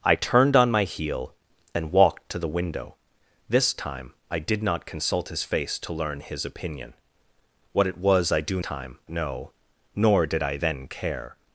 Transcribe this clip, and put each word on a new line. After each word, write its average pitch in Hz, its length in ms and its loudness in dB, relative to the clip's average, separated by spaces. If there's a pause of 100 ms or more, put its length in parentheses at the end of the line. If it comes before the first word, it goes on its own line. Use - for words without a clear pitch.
I 92 120 4
turned 135 400 2
on 123 160 6
my 107 120 2
heel, 73 500 -4 (420)
and 82 160 -2
walked 90 380 6
to - 100 -6
the 82 80 -2
window; 76 480 -4 (520)
this 123 260 2
time 67 400 -8 (180)
I 85 80 -2
did 104 240 -2
not 90 240 -2
consult 87 420 -2
his - 140 -6
face 76 360 -4
to - 140 -8
learn 76 280 -6
his - 240 -8
opinion: 69 500 -10 (760)
what 98 160 4
it 92 100 -4
was 92 340 2
I 80 100 2
do 92 180 -2
time 65 400 -8 (120)
know, 71 420 -6 (440)
nor 104 300 4
did 78 180 -2
I 71 140 -4
then 71 320 -4
care. 65 480 -8 (180)